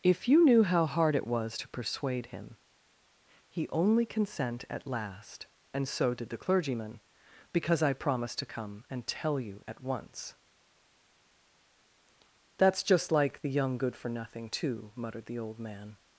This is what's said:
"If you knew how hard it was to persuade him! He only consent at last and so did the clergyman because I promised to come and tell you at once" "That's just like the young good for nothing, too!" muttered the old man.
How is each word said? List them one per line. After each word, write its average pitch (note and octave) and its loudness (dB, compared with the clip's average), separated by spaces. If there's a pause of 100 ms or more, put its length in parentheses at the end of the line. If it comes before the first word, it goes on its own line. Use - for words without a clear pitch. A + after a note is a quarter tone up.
"If F3+ 2
you D#4 8
knew A#3+ 10
how F3 4
hard D3+ 2
it - 0
was A2+ -2
to - -8
persuade B2+ -4
him! G#2+ -12 (920)
He - -4
only G#3+ 4
consent C#3 -2
at - -8
last G#2+ -8 (260)
and C#3 -2
so B2+ 0
did A#2 -6
the A#2+ -6
clergyman B2+ -2 (500)
because E3 2
I C#3+ 2
promised B2 -2
to - -6
come G#2 -10
and B2 -6
tell D3 -2
you G2+ -10
at A#2 -10
once" - -8 (2250)
"That's F#3+ 4
just F3 2
like C#3+ 2
the D3 -4
young C3 0
good B2 0
for - -8
nothing, A#2 -8
too!" A2 -4
muttered A#2 -8
the A#2+ -6
old A2 -8
man. G#2 -10 (220)